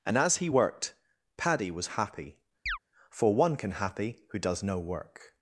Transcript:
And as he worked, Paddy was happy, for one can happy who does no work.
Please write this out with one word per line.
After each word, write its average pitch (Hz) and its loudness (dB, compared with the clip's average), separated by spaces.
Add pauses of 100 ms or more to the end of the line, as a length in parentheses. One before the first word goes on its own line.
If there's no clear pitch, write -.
And 107 2
as 165 4
he 175 -2
worked, 131 2 (420)
Paddy 127 0
was 87 -6
happy, 76 -4 (720)
for 107 4
one 151 4
can 98 -6
happy 101 -4
who 104 -6
does 90 -2
no 95 -2
work. - -8 (120)